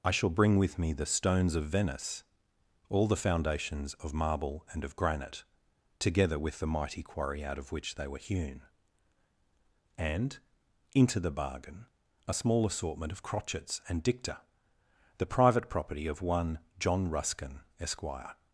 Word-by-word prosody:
"I 90 - +3
shall 100 +2 +4
bring 105 +4 +6
with 95 -1 +2
me 80 -2 +1
'The 75 +1 -4
Stones 90 -1 +3
of 75 -2 0
Venice'; 95 +3 -1 0.7
all 100 +2 +4
the 110 - +2
foundations 75 -3 -1
of 80 -2 -8
marble 80 -2 -1
and - - -7
of - - -8
granite, 80 -6 -2 0.6
together 90 -7 +4
with 80 +1 -4
the - - -2
mighty 75 -2 -2
quarry 70 +1 -5
out 70 0 -5
of 70 -1 -12
which - - -5
they - - -6
were 70 0 -8
hewn; 80 -5 -5 1.4
and, 115 - -1 0.6
into 125 -5 +7
the 85 -2 -1
bargain, 70 -2 -7 0.4
a - - -1
small 115 -1 +3
assortment 95 - -3
of - - -9
crotchets - - -4
and 85 -2 -2
dicta 125 +6 -1 0.8
the - - 0
private 125 -2 +6
property 75 +2 -4
of 75 +1 -4
one 85 -2 0 0.2
John 90 0 +2
Ruskin, 75 -3 -3
Esquire" - - -6
80 Hz, 150 wpm, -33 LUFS, 75-95 Hz, 1.4 s, into